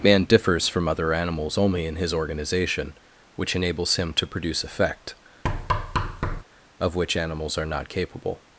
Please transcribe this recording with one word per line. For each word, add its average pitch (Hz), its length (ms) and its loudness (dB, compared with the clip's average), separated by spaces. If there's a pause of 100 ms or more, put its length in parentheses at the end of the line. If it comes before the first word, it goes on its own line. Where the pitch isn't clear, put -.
Man 98 220 8
differs 92 420 4
from 85 200 0
other 80 260 0
animals 82 440 -2
only 95 280 2
in 80 120 -4
his 87 160 0
organization, 78 840 -2 (380)
which - 200 -2
enables 87 420 0
him 85 160 -2
to - 120 0
produce 82 380 -4
effect, - 520 -2 (1600)
of 90 160 0
which 87 220 0
animals 80 420 -2
are 80 80 -2
not 78 220 -4
capable. - 540 -6 (160)